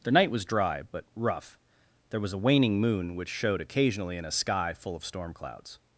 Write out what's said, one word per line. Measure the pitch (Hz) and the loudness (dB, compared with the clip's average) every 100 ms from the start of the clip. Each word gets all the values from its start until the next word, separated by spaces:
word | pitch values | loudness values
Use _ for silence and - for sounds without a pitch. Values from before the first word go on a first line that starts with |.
The | 120 | 6
night | 151 196 | 6 6
was | 113 | 0
dry, | 95 110 92 73 | 0 2 2 -2
but | - 85 - | -8 -12 -10
rough. | 107 117 82 - - _ _ _ _ _ | -2 -2 -2 -8 -20 _ _ _ _ _
There | 113 | -4
was | 101 | -4
a | 95 | 0
waning | 113 143 120 101 | 4 4 4 4
moon, | 117 101 87 | 2 2 -2
which | 87 90 | -6 -8
showed | - 110 95 | -2 0 0
occasionally | 78 139 139 101 90 87 | -2 0 0 0 -6 -6
in | |
a | 80 | -4
sky | - - 98 85 | -4 -2 -2 -2
full | 85 98 | -6 -8
of | 80 | -8
storm | - 95 85 | -8 -8 -10
clouds. | 80 67 52 - - _ | -10 -12 -14 -18 -20 _